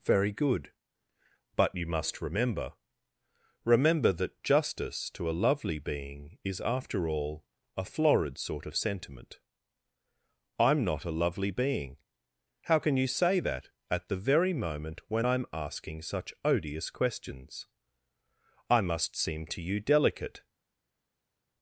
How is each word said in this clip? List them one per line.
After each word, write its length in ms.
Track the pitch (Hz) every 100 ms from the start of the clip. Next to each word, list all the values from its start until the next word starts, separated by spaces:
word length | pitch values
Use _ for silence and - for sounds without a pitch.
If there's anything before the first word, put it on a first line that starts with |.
"Very 300 | - 104 101
good. 400 | 104 147 98 71 _ _ _ _ _ _ _ _
But 200 | - 95
you 100 | 87
must 360 | 85 82 - -
remember 520 | 78 92 123 82 65 - _ _ _ _ _ _ _ _
remember 480 | 117 120 147 165 113
that 300 | 87 90 _
justice 720 | - 143 143 - 67 - -
to 180 | - 82
a 80 | 82
lovely 400 | 113 143 104 78
being 640 | 76 73 69 71 73 -
is 160 | 95 90
after 440 | 98 131 - 101 82
all 380 | 76 73 76 _ _ _ -
a 80 |
florid 540 | 95 - 156 117 76 67
sort 260 | - 76
of 100 | 76
sentiment." 640 | - 110 95 - 64 - - _ _ _ _ _ _ _ _ _ _ _ -
"I'm 280 | 120 151 98
not 180 | 76
a 140 | 87 80
lovely 320 | 85 85 98
being. 480 | 98 135 117 67 67 _ _ _ _ _ _
How 160 | - 156
can 180 | 156 135
you 120 | 131
say 320 | - 180 190
that, 280 | 92 65 - _ _
at 180 | 90 -
the 80 | 92
very 380 | 107 147 185
moment 480 | 165 90 76 78 80 _
when 160 | 110
I'm 240 | 120 127 -
asking 520 | 80 73 - - 80
such 300 | - 95 - - 151
odious 460 | 123 80 76 -
questions? 720 | - 127 - - 67 65 - - _ _ _ _ _ _ _ _ _ _
I 120 | 120
must 340 | 92 85 - -
seem 320 | - 78 78
to 140 | -
you 180 | 85 104
delicate!" 640 | 107 147 131 - - - _ _ _ _ _ _ _ _ _ _ _ _